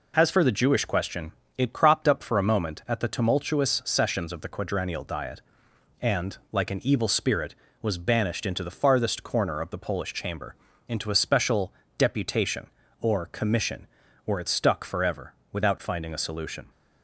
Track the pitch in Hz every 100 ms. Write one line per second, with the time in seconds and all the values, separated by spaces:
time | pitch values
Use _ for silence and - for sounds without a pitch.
0 | _ - 165 185 143 101 131 127 - 92
1 | - 87 82 _ _ - 123 - 156 151
2 | 156 135 - 110 98 107 82 80 - 117
3 | 117 - 117 139 - 147 135 - - -
4 | 113 - 85 85 - - 95 98 92 78
5 | 69 76 67 67 _ _ _ _ _ _
6 | 120 95 92 - _ 101 95 95 131 135
7 | 113 - 131 92 76 - _ _ 110 90
8 | 87 117 98 - 98 85 85 - 139 131
9 | 117 - - 120 95 76 82 87 - 95
10 | 80 - 90 80 58 - _ _ - 113
11 | 107 98 - 131 - 110 92 _ _ -
12 | 123 107 92 120 95 - - _ _ _
13 | 113 101 85 - 107 113 - - - _
14 | _ _ - 98 87 - 139 98 - 92
15 | 90 78 64 _ _ 101 101 95 - 87
16 | 80 78 - 80 76 - - _ _ _